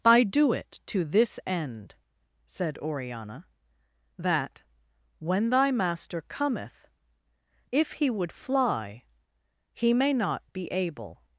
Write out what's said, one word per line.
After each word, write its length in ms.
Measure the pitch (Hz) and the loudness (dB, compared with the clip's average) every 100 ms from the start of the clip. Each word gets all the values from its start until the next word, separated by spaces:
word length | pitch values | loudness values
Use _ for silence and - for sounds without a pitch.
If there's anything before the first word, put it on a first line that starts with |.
I 200 | 226 240 | 8 6
do 280 | 214 277 294 | 6 4 4
it 280 | 127 - - - | 2 -4 -16 -4
to 180 | 202 | -2
this 340 | 156 190 233 - | 2 2 2 -2
end, 500 | - 180 147 113 95 - _ _ _ _ - | -4 -4 -4 -8 -12 -18 _ _ _ _ -14
said 300 | - 170 143 | -4 -4 -2
Oriana, 680 | 160 143 127 117 104 120 - _ _ _ _ _ _ - | -4 -4 -4 -8 -8 -10 -14 _ _ _ _ _ _ -6
that, 460 | 175 160 135 - _ _ _ _ _ _ | 0 0 -2 -12 _ _ _ _ _ _
when 300 | 160 190 226 | -2 0 2
thy 220 | 254 277 | 2 2
master 500 | 247 180 170 - 170 | 2 0 -2 -6 -8
cometh, 680 | - - 285 214 101 _ _ _ _ _ _ _ _ _ _ | -8 -2 -2 -2 -6 _ _ _ _ _ _ _ _ _ _
if 220 | 269 320 | 0 0
he 160 | - 285 | 0 -2
would 220 | 214 175 | 0 -4
fly, 720 | - - 269 247 123 101 113 _ _ _ _ _ _ _ | -6 -2 0 2 0 -4 -12 _ _ _ _ _ _ _
he 200 | - 233 | 0 2
may 200 | 240 277 | 4 2
not 280 | 262 180 139 _ | 2 0 -2 _
be 140 | 190 185 | -10 -4
able. 540 | 190 180 143 98 82 _ | -2 -4 -6 -12 -14 _